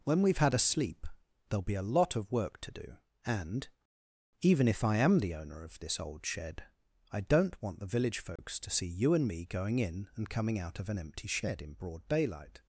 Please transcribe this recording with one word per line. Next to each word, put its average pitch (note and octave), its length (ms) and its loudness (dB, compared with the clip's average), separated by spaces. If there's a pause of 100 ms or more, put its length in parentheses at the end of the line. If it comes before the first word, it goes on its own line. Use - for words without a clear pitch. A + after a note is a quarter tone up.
When E3+ 200 4
we've G3 160 4
had C#3 160 6
a A#2+ 40 2
sleep - 480 -2 (420)
there'll G2+ 280 -2
be F#2+ 40 -4
a - 20 -4
lot D#3 320 2
of G#2+ 160 -2
work G#2+ 300 -2
to - 100 -12
do, - 260 -14 (280)
and, G#2+ 420 -2 (720)
even C#3+ 300 6
if A2 160 2
I G#2+ 120 4
am D#3+ 220 6
the F2+ 160 -2
owner D#2 300 -10
of E2 120 -16
this - 220 -6
old D#2 260 -8
shed - 380 -6 (480)
I G#2+ 100 -2
don't E3+ 400 2
want F#2 180 -6
the G2 140 -6
village B2 240 0
folks - 440 -10
to - 100 -10
see - 160 -2
you G2 260 2
and D#3 140 2
me E2+ 180 -4
going G2 320 -2
in G2+ 380 -4
and A2 120 -4
coming A2 300 -2
out F2 220 -6
of F#2+ 100 -6
an G#2 80 -4
empty D#2+ 300 -10
shed G#2 340 -4
in D2+ 120 -12
broad E2 340 -10
daylight. G2 540 -2 (200)